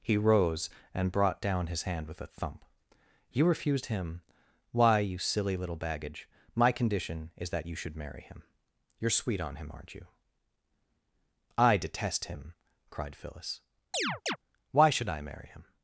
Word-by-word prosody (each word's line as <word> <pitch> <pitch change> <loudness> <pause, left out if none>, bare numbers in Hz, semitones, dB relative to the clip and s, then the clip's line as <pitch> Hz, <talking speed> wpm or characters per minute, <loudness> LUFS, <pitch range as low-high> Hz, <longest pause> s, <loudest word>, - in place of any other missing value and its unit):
He 110 - +2
rose 90 -7 +4 0.2
and 95 0 0
brought 100 0 +2
down 90 -3 0
his 85 0 -2
hand 85 -4 -4
with 80 - -12
a - - -8
thump. - - -8 0.7
"You 140 +6 +4
refused 150 -6 +2
him? 90 -5 -5 0.5
Why, 115 -2 +7
you 95 -3 -2
silly 100 +1 0
little 90 -2 -4
baggage, 80 -2 -6 0.3
my 120 +1 +7
condition 95 -9 -2
is 90 0 -6
that 85 -2 -3
you 85 0 -7
should 80 0 -7
marry 75 -5 -9
him. - - -17 0.6
You're 115 - +1
sweet 110 -2 +2
on 75 -3 -5
him 75 -1 -10
aren't 80 -1 -15
you?" - - -15 1.5
"I - - +8
detest - - -2
him," 75 +4 -12 0.3
cried - - -8
Phyllis. - - -8 1.1
"Why 155 +3 +9
should 120 -4 0
I 80 -5 -3
marry 75 -1 -12
him?" - - -19
90 Hz, 160 wpm, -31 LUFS, 80-110 Hz, 1.5 s, Why